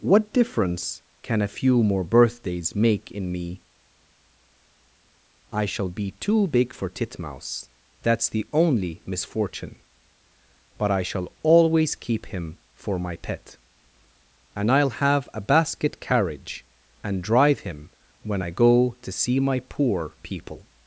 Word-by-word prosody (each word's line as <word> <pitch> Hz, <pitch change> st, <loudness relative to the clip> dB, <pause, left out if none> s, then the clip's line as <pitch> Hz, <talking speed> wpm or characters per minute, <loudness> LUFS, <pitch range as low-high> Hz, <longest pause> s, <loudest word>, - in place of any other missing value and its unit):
What 210 Hz, +2 st, +4 dB
difference 110 Hz, -, 0 dB, 0.2 s
can 110 Hz, -2 st, 0 dB
a 100 Hz, -, -4 dB
few 125 Hz, -3 st, +3 dB
more 100 Hz, -3 st, +2 dB
birthdays 110 Hz, -5 st, +2 dB
make 105 Hz, -1 st, +2 dB
in 95 Hz, -3 st, -5 dB
me? 90 Hz, +1 st, -7 dB, 1.9 s
I 105 Hz, 0 st, 0 dB
shall 95 Hz, 0 st, -3 dB
be 95 Hz, +2 st, -5 dB
too 210 Hz, 0 st, +2 dB
big 125 Hz, -4 st, +1 dB
for 95 Hz, -, -5 dB
Titmouse, 90 Hz, -, -7 dB, 0.3 s
that's 115 Hz, 0 st, +2 dB
the 110 Hz, -1 st, -4 dB
only 120 Hz, -, +1 dB
misfortune; 95 Hz, +2 st, -4 dB, 1.0 s
but 105 Hz, -, +1 dB
I 95 Hz, -2 st, +1 dB
shall 90 Hz, 0 st, -5 dB
always 160 Hz, -1 st, +6 dB
keep 115 Hz, -1 st, -4 dB
him 85 Hz, -4 st, -8 dB, 0.2 s
for 100 Hz, -, -4 dB
my 90 Hz, -1 st, -5 dB
pet, -, -, -9 dB, 1.0 s
and 105 Hz, +4 st, +1 dB
I'll 135 Hz, -3 st, +3 dB
have 140 Hz, -2 st, +2 dB
a 110 Hz, -, -5 dB
basket 155 Hz, +6 st, +2 dB
carriage 95 Hz, -, -2 dB, 0.4 s
and 100 Hz, -3 st, -3 dB
drive 125 Hz, +9 st, +4 dB
him 75 Hz, -6 st, -11 dB, 0.3 s
when 100 Hz, -3 st, -3 dB
I 85 Hz, -2 st, -4 dB
go 120 Hz, +6 st, +4 dB
to 125 Hz, -, -9 dB
see 125 Hz, +2 st, +1 dB
my 135 Hz, -1 st, +1 dB
poor 100 Hz, -, -2 dB
people. -, -, -11 dB
110 Hz, 135 wpm, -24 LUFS, 95-130 Hz, 1.9 s, always